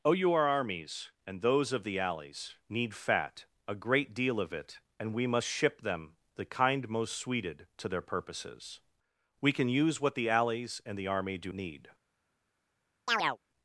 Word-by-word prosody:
OUR 165 Hz, -1 st, +5 dB
ARMIES 105 Hz, -, -1 dB, 0.2 s
AND 95 Hz, -1 st, -9 dB
THOSE 130 Hz, +3 st, +4 dB
OF 130 Hz, -, 0 dB
THE 100 Hz, -2 st, -2 dB
ALLIES 80 Hz, -6 st, -4 dB
NEED 115 Hz, -1 st, -1 dB
FAT, -, -, 0 dB, 0.2 s
A 100 Hz, -, -4 dB
GREAT 120 Hz, +3 st, +2 dB
DEAL 125 Hz, -2 st, +2 dB
OF -, -, -2 dB
IT, -, -, -9 dB, 0.2 s
AND 110 Hz, 0 st, -4 dB
WE 120 Hz, +3 st, +1 dB
MUST 120 Hz, -1 st, +2 dB
SHIP -, -, +2 dB
THEM 80 Hz, -1 st, -4 dB, 0.2 s
THE -, -, -6 dB
KIND 130 Hz, -1 st, +2 dB
MOST 115 Hz, 0 st, -2 dB
SUITED 125 Hz, -2 st, -4 dB
TO -, -, -5 dB
THEIR -, -, -2 dB
PURPOSES. -, -, -7 dB, 0.6 s
WE 145 Hz, +1 st, +6 dB
CAN 135 Hz, -3 st, +2 dB
USE 145 Hz, +4 st, +3 dB
WHAT 145 Hz, -1 st, +2 dB
THE 115 Hz, -3 st, +1 dB
ALLIES 115 Hz, +1 st, +2 dB
AND 100 Hz, -2 st, -7 dB
THE 95 Hz, -1 st, -4 dB
ARMY 95 Hz, 0 st, -1 dB
DO 90 Hz, +1 st, -9 dB
NEED. 90 Hz, -8 st, -9 dB
115 Hz, 165 wpm, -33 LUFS, 95-130 Hz, 0.6 s, WE